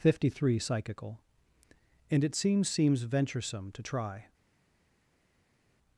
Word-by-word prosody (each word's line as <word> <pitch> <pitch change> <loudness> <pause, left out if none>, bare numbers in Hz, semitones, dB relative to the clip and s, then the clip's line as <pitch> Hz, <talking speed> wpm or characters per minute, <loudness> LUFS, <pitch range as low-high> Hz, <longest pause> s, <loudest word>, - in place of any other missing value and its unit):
Fifty 160 -3 +5
three 130 -2 +1
psychical, 110 0 -5 0.9
and 145 -2 +3
it 155 -3 0
seems 200 +2 +3
seems 145 -6 +3
venturesome 120 -6 -2
to 120 - -12
try. 110 -4 -6
125 Hz, 100 wpm, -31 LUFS, 110-150 Hz, 0.9 s, Fifty